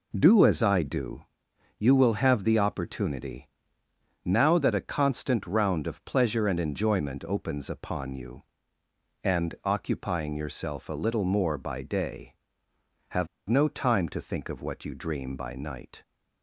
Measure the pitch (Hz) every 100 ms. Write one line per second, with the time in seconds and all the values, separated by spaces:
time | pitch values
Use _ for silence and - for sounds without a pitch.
0 | _ 98 151 226 127 78 104 98 71 78
1 | 62 64 - _ _ _ _ _ 110 135
2 | 123 104 131 120 98 110 101 - 87 -
3 | 95 67 67 62 - _ _ _ _ _
4 | _ _ 87 104 147 170 131 101 - -
5 | 139 - - 120 - 104 101 87 78 76
6 | - 135 120 113 104 87 80 71 107 101
7 | 71 69 - 98 - 71 69 85 - 78
8 | 67 65 62 67 _ _ _ _ _ _
9 | _ _ 101 90 85 - 98 101 - 117
10 | - 87 76 76 76 - 80 73 - 76
11 | 101 113 92 101 87 71 64 65 69 101
12 | 78 58 60 _ _ _ _ _ _ _
13 | _ 92 87 _ - 123 151 - 131 110
14 | 85 - - 85 71 69 73 69 76 69
15 | 80 73 65 65 60 64 76 62 - -
16 | _ _ _ _